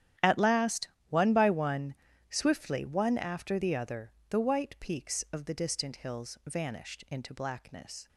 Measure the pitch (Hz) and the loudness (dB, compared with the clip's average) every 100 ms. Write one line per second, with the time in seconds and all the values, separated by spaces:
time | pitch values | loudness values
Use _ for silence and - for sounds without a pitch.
0 | _ _ 185 - 214 233 226 - - _ | _ _ 2 4 4 4 0 -4 -8 _
1 | _ 156 202 220 214 160 151 139 139 - | _ 2 4 6 6 4 0 -2 -4 -10
2 | _ _ _ - 294 311 - 131 135 160 | _ _ _ 0 2 2 0 -4 0 0
3 | 226 240 175 175 - 196 185 135 120 117 | 2 2 0 -6 -2 0 2 0 -2 -6
4 | 113 - _ 208 233 277 285 - - 151 | -8 -18 _ 2 4 2 0 -8 -4 -4
5 | - - - 156 147 160 170 - 139 - | -2 -6 -4 -6 -6 -2 -2 0 -4 -4
6 | 131 120 120 - - 170 151 110 - - | -6 -6 -6 -12 -6 -4 -2 -4 -10 -14
7 | - 135 - 131 135 127 - 90 - - | -6 -6 -6 -4 -4 -4 -10 -14 -12 -14
8 | - | -14